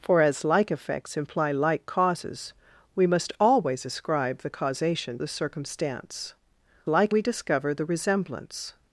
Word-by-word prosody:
For 180 Hz, -3 st, +5 dB
as 150 Hz, -4 st, +4 dB
like 185 Hz, +6 st, +4 dB
effects 160 Hz, -, -5 dB
imply 155 Hz, 0 st, -1 dB
like 145 Hz, +1 st, +1 dB
causes, 180 Hz, 0 st, -1 dB, 0.4 s
we 185 Hz, -, +5 dB
must 175 Hz, -2 st, +1 dB
always 210 Hz, -, +4 dB
ascribe 130 Hz, 0 st, -2 dB
the 145 Hz, -, -7 dB
causation 140 Hz, -2 st, -2 dB
the -, -, -4 dB
circumstance, 145 Hz, -2 st, -6 dB, 0.5 s
like 200 Hz, +7 st, +4 dB
we 215 Hz, 0 st, +4 dB
discover 150 Hz, -, 0 dB
the 155 Hz, +1 st, -3 dB
resemblance. 175 Hz, -, -2 dB
155 Hz, 135 wpm, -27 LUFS, 145-180 Hz, 0.5 s, For